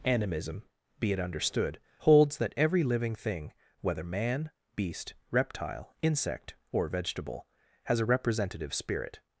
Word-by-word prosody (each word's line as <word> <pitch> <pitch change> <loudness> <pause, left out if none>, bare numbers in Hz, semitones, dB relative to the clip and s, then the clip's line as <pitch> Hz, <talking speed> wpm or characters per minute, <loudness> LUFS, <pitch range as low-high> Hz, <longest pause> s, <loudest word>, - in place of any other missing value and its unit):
Animism, 105 - 0 0.4
be 105 - +1
it 95 - 0
understood, 90 -4 -1 0.2
holds 150 -1 +8
that - - -1
every 160 +4 +4
living 120 -3 0
thing, 95 -9 -5 0.3
whether 80 - -1
man, 120 - -2 0.2
beast, 95 -5 -4 0.2
reptile, - - -1
insect, 155 -3 0 0.2
or - - +1
vegetable, 90 -1 -4 0.4
has 120 - +2
a 115 - +2
representative 115 -5 0
spirit. - - -3
115 Hz, 130 wpm, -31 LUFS, 95-140 Hz, 0.4 s, holds